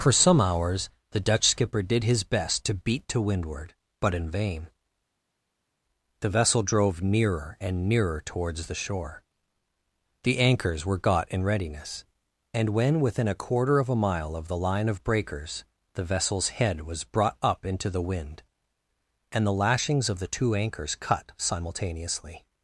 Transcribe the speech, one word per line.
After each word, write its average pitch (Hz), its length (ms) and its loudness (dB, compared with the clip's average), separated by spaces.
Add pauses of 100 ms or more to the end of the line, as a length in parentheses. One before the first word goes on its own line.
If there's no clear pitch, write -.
For 135 140 6
some 175 260 8
hours 90 480 0 (220)
the 107 80 0
Dutch 107 240 2
skipper 107 400 2
did 117 200 0
his 110 200 2
best - 420 -2
to 113 80 0
beat 113 360 -2
to 120 120 0
windward, 82 540 -2 (240)
but 101 160 2
in 82 160 -4
vain, 87 380 -4 (1500)
the 110 80 -2
vessel 113 340 2
drove 101 380 2
nearer 95 580 0
and 92 300 -2
nearer 95 340 0
towards 85 440 -6
the - 80 -8
shore; - 500 -8 (1000)
the 123 160 0
anchors 95 440 2
were 95 140 0
got 87 320 2
in 92 140 0
readiness, 90 600 -4 (480)
and 110 180 0
when 127 300 2
within 120 280 2
a 95 100 0
quarter 131 400 2
of 131 120 0
a 117 120 2
mile 82 320 0
of 82 140 -8
the 87 100 -2
line 95 300 0
of 104 160 -4
breakers 95 600 -4 (300)
the 95 100 -4
vessel's 92 540 -2
head 90 240 0
was 80 220 -8
brought - 380 0
up 104 240 0
into 95 240 -4
the 92 100 -2
wind, 85 420 -6 (880)
and 107 160 2
the 98 120 2
lashings 127 500 2
of 98 100 -2
the 95 100 -6
two 120 260 0
anchors 101 400 -4
cut - 420 -4
simultaneously. 85 1120 -6 (180)